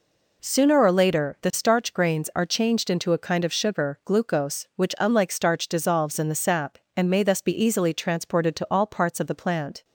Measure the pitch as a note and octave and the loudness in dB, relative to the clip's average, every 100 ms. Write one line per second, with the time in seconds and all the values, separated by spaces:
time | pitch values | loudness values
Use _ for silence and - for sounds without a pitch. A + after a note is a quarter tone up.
0 | _ _ _ _ - - C#4+ D4 G#3 F#3 | _ _ _ _ -2 2 4 6 4 4
1 | F#3 E3 C#3+ - F#3 - A#3 A#3 - - | 2 2 -2 -4 -4 -2 2 2 0 -2
2 | E3+ D#3+ D#3 - F3 - A3+ A3+ - F3 | 0 0 -2 -4 -2 0 0 0 0 -2
3 | - E3 - F3 E3+ - G#3+ F#3 C#3+ C#3 | 0 -2 0 -2 0 -2 -2 -2 -4 -6
4 | - G3+ A3+ D#3 C#3+ - - - F#3 - | 0 0 2 -2 -2 -8 -10 -4 -4 0
5 | G#3 A#3 F#3 - F3 E3 - E3+ E3+ E3+ | 2 2 0 0 0 0 -2 -2 0 0
6 | D3+ - D#3 D#3 - F3 C#3 _ _ - | 0 -2 -2 -2 -2 -2 -4 _ _ -2
7 | F3+ F#3+ G3+ F#3+ - - A3 G#3 E3+ D#3+ | 0 2 2 0 -2 0 0 2 0 -2
8 | - E3 - F3 E3 - F3 F#3+ G#3 - | -4 -4 -2 0 0 -2 -2 -2 -2 -2
9 | F3 - D#3+ D3+ F#3+ E3+ C#3+ - _ | -2 -2 -6 -4 -4 -4 -6 -12 _